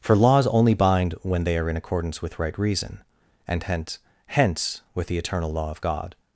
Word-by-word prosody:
For 110 - +5
laws 130 +5 +6
only 115 -1 +5
bind 95 -4 +3
when 90 -2 -1
they 85 -1 0
are 80 0 -2
in 80 - -3
accordance 85 -1 -5
with 80 -2 -8
right 80 -2 -3
reason, 100 -2 -2 0.4
and 85 -1 -2
hence 85 -3 -5 0.3
hence - - +1
with - - -3
the 85 - -2
eternal 85 -2 -3
law 80 -1 -4
of 75 - -10
God. - - -4
85 Hz, 200 wpm, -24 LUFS, 80-100 Hz, 0.4 s, laws